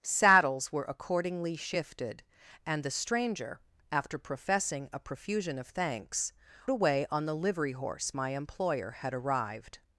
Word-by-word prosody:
Saddles 160 -10 +8
were 145 -2 -1
accordingly 175 +4 -2
shifted, 160 +1 -5 0.4
and 155 -2 -1
the 140 - -3
stranger, 235 - -1 0.3
after - - -1
professing 175 -9 -1
a 140 - -6
profusion 165 +2 -4
of 125 - -10
thanks, 180 -1 -2 0.4
away 145 - +3
on 150 0 0
the 155 0 -2
livery 160 -5 0
horse 130 +1 -4
my 130 -1 -2
employer 145 +6 -3
had 130 -1 -6
arrived. 125 -5 -3
150 Hz, 130 wpm, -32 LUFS, 135-180 Hz, 0.4 s, Saddles